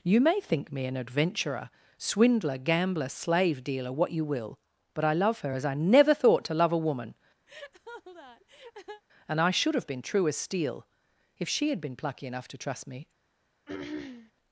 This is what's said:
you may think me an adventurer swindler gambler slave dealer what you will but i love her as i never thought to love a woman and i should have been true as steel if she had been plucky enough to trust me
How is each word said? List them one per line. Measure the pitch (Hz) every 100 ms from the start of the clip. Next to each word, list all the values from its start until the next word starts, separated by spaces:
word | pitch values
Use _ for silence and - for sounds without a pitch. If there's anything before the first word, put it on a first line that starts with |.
you | 175 220
may | 294 403
think | - 147 -
me | 143
an | 127 131
adventurer | 120 127 165 - 151 123 - _ _ _
swindler | - 196 247 233 165 131
gambler | 135 165 190 175 135
slave | - - 170 185 135
dealer | 127 131 127
what | 135 170
you | 165
will | 151 135 110 - _ _ _
but | -
i | 156
love | 156 202 226
her | 139
as | 131
i | 139
never | 139 170 247 285
thought | 294 240 175
to | -
love | 160 170
a | 165
woman | 160 131 113 - _ _ _ 605 571 - 453 466 359 349 269 233 392 539 466 415 381 427 _ _ -
and | 156
i | 175
should | - 311
have | 294
been | - 127
true | - 202 165
as | -
steel | - 185 143 123 - _ _ _ _ _
if | 175
she | - 294
had | 233
been | 143
plucky | 123 151 - 131
enough | 127 -
to | 131
trust | 139 127 -
me | 127 165 _ _ _ _ _ 294 285 294 302 277 240 220 _ _